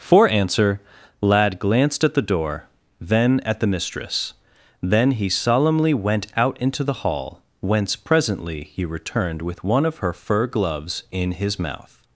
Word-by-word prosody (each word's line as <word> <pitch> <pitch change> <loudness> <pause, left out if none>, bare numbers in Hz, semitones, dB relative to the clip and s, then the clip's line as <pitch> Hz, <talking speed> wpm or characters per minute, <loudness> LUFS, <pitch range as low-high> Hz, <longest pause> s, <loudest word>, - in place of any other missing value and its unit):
For 195 +6 +8
answer 100 0 +2 0.4
Lad 100 -2 +4
glanced 125 +10 +2
at 155 0 +3
the 140 - +3
door, 80 -6 -3 0.3
then 115 +8 +3
at 110 0 -3
the 100 -3 +1
Mistress; 90 - -3 0.5
then 110 +8 +3
he 105 -7 -2
solemnly 155 +10 +3
went 105 -4 0
out 120 +3 +2
into 135 +3 -1
the 140 -3 -4
hall - - -4 0.2
whence 100 0 0
presently 95 - 0
he 95 - -7
returned 80 0 -4
with 85 +1 -7
one 120 - +2
of 160 0 -2
her 90 -4 -2
fur 105 +6 -1
gloves 85 - -3
in 90 -1 -2
his 100 +2 -3
mouth. 80 -7 -8
105 Hz, 160 wpm, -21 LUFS, 90-125 Hz, 0.5 s, For